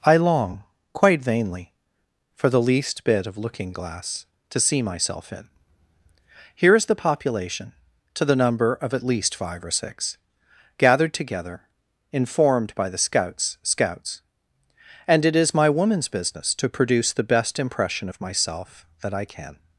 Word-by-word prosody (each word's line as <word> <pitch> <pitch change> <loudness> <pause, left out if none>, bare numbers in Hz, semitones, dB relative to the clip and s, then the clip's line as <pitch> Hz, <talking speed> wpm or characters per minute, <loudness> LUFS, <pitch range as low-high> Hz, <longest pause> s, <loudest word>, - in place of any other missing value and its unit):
I 155 +1 +8
long 135 - +1 0.3
(quite 190 -7 +5
vainly) 110 -8 -4 0.6
for 140 - +1
the 125 -2 +3
least 130 +3 0
bit 100 -4 +1
of 95 - -12
looking 105 -3 -8
glass 90 -1 -8 0.2
to - - -3
see 145 -3 +4
myself 95 -7 -4
in. - - -14 1.1
Here 180 +4 +7
is 225 -1 +3
the 220 - +2
population 140 - -3 0.4
(to - - 0
the 145 -1 +4
number 120 -2 +2
of 135 - -5
at 125 - -4
least 120 -5 0
five 90 -1 -9
or 85 - -12
six), - - -3 0.6
gathered 135 +5 +5
together, 90 - -7 0.5
informed 125 -3 +1
by 100 - -2
the 90 - 0
scouts - - -1
scouts - - -2 0.9
and 160 -2 +5
it 160 0 +3
is 165 -1 +4
my 150 0 +5
woman's 175 - +1
business 90 - -2
to - - -2
produce 120 -3 +1
the - - -1
best 115 +3 +1
impression 125 -6 -3
of 90 - -12
myself - - -4 0.2
that 100 0 -6
I 100 +1 -5
can. 75 -3 -16
120 Hz, 155 wpm, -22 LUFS, 95-150 Hz, 1.1 s, I